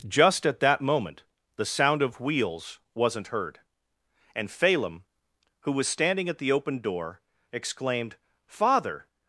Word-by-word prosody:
Just 180 - +6
at - - +1
that 140 +1 +5
moment 135 - -1 0.3
the - - -2
sound 140 +1 +3
of 130 -3 -1
wheels 125 - -3 0.2
wasn't 115 -4 -1
heard; - - -6 0.7
and 105 -2 -5
Phelim, 95 - +1 0.6
who 145 - -3
was 135 -1 0
standing 180 +3 +1
at 170 - -4
the 140 -1 +1
open 140 -1 -1
door, 85 -7 -6 0.3
exclaimed, 120 -4 -4 0.3
"Father! - - +1
135 Hz, 135 wpm, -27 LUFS, 110-145 Hz, 0.7 s, Just